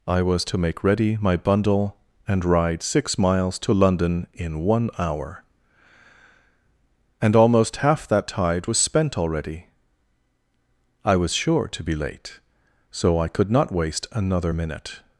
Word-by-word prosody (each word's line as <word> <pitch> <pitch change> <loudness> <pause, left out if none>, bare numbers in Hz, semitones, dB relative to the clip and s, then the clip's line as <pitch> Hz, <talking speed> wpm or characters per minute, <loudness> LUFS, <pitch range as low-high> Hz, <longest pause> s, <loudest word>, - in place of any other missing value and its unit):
I 90 +1 +1
was 90 -1 +1
to - - -3
make 85 -2 -3
ready 105 +2 +2
my 95 -4 +1
bundle 100 +2 +1 0.3
and 95 -4 -1
ride 85 -1 +1
six - - 0
miles 95 0 +1
to 115 - +1
London 90 -3 +2
in 80 -3 -8
one 110 +5 +1
hour; 75 -4 -6 1.8
and 110 0 +3
almost 115 0 +5
half 145 +1 +1
that 100 -2 +1
tide 85 +1 -2
was 115 0 0
spent 155 -3 +2
already. 80 0 -5 1.4
I 100 - +4
was 85 -2 0
sure 160 -1 +1
to - - -9
be 80 -2 -3
late, 75 - -9 0.5
so 85 -1 +1
I 80 -1 -1
could 105 +3 -1
not 125 -3 +2
waste 80 -3 -3
another 95 -7 -2
minute. 80 -3 -8
90 Hz, 145 wpm, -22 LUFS, 85-105 Hz, 1.8 s, almost